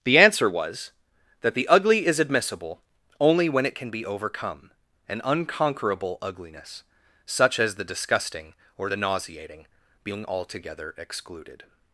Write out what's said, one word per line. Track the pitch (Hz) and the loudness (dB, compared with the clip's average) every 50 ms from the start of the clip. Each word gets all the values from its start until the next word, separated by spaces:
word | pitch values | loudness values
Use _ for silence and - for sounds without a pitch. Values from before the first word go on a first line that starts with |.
| _ | _
The | 123 127 | 6 8
answer | 156 196 214 202 - 120 104 | 10 10 8 8 4 2 2
was: | 87 85 78 82 104 - - - _ _ _ _ _ _ _ _ _ _ | 2 0 -4 -4 -8 -12 -14 -16 _ _ _ _ _ _ _ _ _ _
that | - 117 - | -2 -2 -2
the | 131 135 | 0 4
ugly | - 170 196 190 220 220 220 165 | 6 6 6 8 4 2 4 4
is | 170 156 151 | 0 2 2
admissible, | 156 135 139 123 - - - - 87 80 85 _ _ _ _ _ _ _ _ _ | 0 2 2 -2 0 -2 -8 -8 -10 -12 -12 _ _ _ _ _ _ _ _ _
only | 143 156 165 175 175 165 | 4 6 6 6 2 2
when | 139 131 131 | 2 0 0
it | 131 - | 0 -4
can | - 135 117 | -6 -10 -8
be | 107 110 - | -8 -8 -6
overcome, | 98 104 98 214 208 - - - 98 80 73 - - _ _ _ _ _ _ _ | -6 -6 -4 -4 -6 -6 -6 -8 -8 -8 -10 -16 -20 _ _ _ _ _ _ _
an | - 98 113 - | -10 -8 -4 -2
unconquerable | 131 143 165 170 - - - 156 147 135 - - 107 98 90 98 90 90 - | 0 0 0 -2 -6 -2 0 0 0 0 -2 -2 -2 -2 -2 -4 -8 -6 -6
ugliness, | - 98 95 92 87 82 78 73 - - - - _ _ _ _ _ _ _ _ _ | -8 -10 -8 -10 -16 -16 -16 -18 -18 -16 -18 -18 _ _ _ _ _ _ _ _ _
such | - - - 127 127 - - | -8 2 4 4 4 4 0
as | 113 110 95 | 0 0 -2
the | 98 95 | -6 -10
disgusting | 82 95 - - - 120 101 - - - 80 80 82 - _ _ _ _ | -8 -8 -10 -2 -2 0 -2 0 -4 -10 -12 -14 -14 -20 _ _ _ _
or | - 98 98 | -8 -6 -4
the | 98 | -2
nauseating, | 101 101 95 95 92 - - 82 76 78 80 80 78 - _ _ _ _ _ _ _ _ | -2 0 -2 -2 -2 -4 -8 -14 -14 -14 -16 -16 -18 -20 _ _ _ _ _ _ _ _
being | 104 101 104 107 | -8 -8 -6 -6
altogether | - 95 92 90 - - 98 85 80 78 80 78 78 - | -4 -4 -6 -6 -6 -10 -12 -10 -10 -10 -10 -10 -12 -10
excluded. | - 85 _ - - - - 87 80 73 - 65 - - _ _ _ _ _ | -12 -14 _ -12 -14 -12 -14 -16 -16 -16 -18 -20 -20 -20 _ _ _ _ _